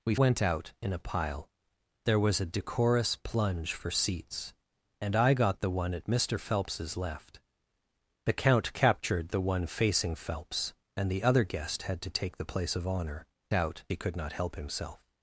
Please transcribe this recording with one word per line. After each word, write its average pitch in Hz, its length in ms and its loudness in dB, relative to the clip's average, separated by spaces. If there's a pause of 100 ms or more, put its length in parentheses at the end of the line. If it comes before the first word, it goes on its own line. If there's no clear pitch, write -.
We 110 120 2
went 127 280 4
out 85 300 0 (100)
in 98 120 -2
a 85 40 -4
pile. 76 520 -4 (560)
There 110 140 4
was 104 200 2
a 95 60 0
decorous 117 760 0
plunge 95 520 -2
for - 160 -6
seats, - 640 -4 (480)
and 101 120 -2
I 123 200 6
got 113 260 2
the 98 100 0
one 90 240 0
at - 140 -6
Mister 110 300 0
Phelps's - 580 -4
left, 85 460 -8 (840)
the 110 80 2
Count 127 420 4
captured 95 560 2
the 98 100 0
one 92 260 0
facing 92 500 0
Phelps, - 580 -8 (220)
and 98 160 -2
the 95 120 -2
other 127 200 6
guest 82 400 -6
had 92 180 -4
to 92 80 -8
take - 280 -6
the 92 80 -6
place - 280 -4
of 90 140 -2
honor, 82 380 -4 (260)
out 82 360 0
he 87 80 -2
could 87 200 -4
not 76 160 -4
help 90 220 -4
himself. 78 520 -8 (160)